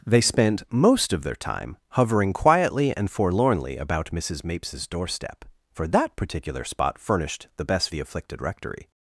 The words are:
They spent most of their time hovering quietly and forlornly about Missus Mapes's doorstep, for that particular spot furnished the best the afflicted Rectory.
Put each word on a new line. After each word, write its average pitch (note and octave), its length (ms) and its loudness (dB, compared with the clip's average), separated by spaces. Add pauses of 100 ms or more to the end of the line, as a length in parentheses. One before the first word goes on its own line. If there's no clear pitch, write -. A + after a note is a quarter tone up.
They A#2 160 6
spent A2 500 2
most G3 420 4
of E2+ 80 0
their C2+ 140 -4
time A1 420 -8 (120)
hovering G#2+ 440 2
quietly D3 640 2
and G2+ 140 -2
forlornly F2+ 680 2
about D#2 340 -4
Missus E2 320 -4
Mapes's E2+ 440 -8
doorstep, - 580 -8 (260)
for D#2+ 160 -4
that B3 280 2
particular D2 480 -6
spot - 340 -2
furnished - 500 -2 (100)
the - 80 -6
best F#2 260 -2
the D#2 100 -6
afflicted C#2+ 420 -10
Rectory. - 460 -8 (240)